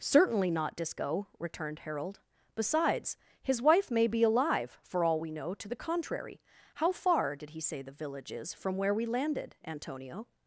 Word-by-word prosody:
"Certainly 230 - +6
not, 160 -3 -1
Disco," 165 +3 -2
returned 155 -2 -6
Harold. 155 +5 -6 0.3
"Besides, 265 +9 +2 0.3
his 265 -3 +1
wife 320 +4 +6
may 230 -1 +5
be 230 +1 +2
alive, 245 +8 +3
for 180 -2 0
all 160 -1 +3
we 160 0 -5
know 155 +4 -5
to 200 - -10
the 245 - -4
contrary. 335 +6 -4 0.3
How 335 +3 +3
far 350 - +2
did 145 +1 -12
he 160 +1 -9
say 145 -3 -2
the 135 - -12
village 140 -1 -8
is 165 +2 -6
from 190 -1 -3
where 195 +1 +2
we 225 +3 0
landed, 260 +5 -2
Antonio?" 150 - -8
195 Hz, 180 wpm, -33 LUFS, 155-245 Hz, 0.3 s, Certainly